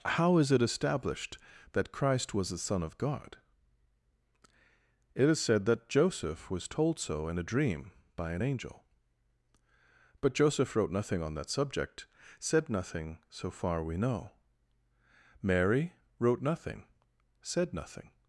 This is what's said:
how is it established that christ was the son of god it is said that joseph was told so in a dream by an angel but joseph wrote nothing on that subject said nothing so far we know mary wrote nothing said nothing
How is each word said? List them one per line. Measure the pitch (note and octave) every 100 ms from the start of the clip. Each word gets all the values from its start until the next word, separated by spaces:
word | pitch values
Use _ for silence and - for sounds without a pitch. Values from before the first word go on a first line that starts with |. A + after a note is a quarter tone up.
how | - - E3+ F3
is | C#3
it | C3
established | A#2 - C#3+ C#3+ F2+ C2 - - - - -
that | G2+ F#2+
christ | - C#3 C3 -
was | G#2 F2+
the | F2
son | - G2
of | D#2+ -
god | C3 C#3+ - - _ _ _ _ _ _ _ _ _ _ _ _ _ _ _ _ _
it | - C#3+
is | D3+
said | - A2
that | G2 A#2 -
joseph | C3+ F3+ - D#2+ D2+ -
was | F#2 -
told | - D#3+ E3
so | - D2+ D#2+
in | E2+
a |
dream | E2+ A#2 D3 D2+ C2+ - _
by | - E2
an | F2
angel | B2+ C3 - - _ _ _ _ _ _ _ _ _ _ _ _ _ _
but | C#3
joseph | C3+ D3 - B2+ A2+
wrote | F#2+
nothing | F#2 - F#2+
on | D#2+
that | D2+ -
subject | - C#3 - C#2 - - _ - -
said | - D#3+ D#3
nothing | G2+ F2 E2+ D#2+ D#2+ _
so | - F#2
far | - F#2 E2
we | D#2+ E2
know | A#2+ G#2+ - _ _ _ _ _ _ _ _ _ _ _
mary | G2 F2+ F#2 B2 E3+ _ _ _
wrote | A#2+ B2
nothing | C3 E3 - G2+ - _ _ _ _ _
said | - - F3
nothing | D#2+ - - - _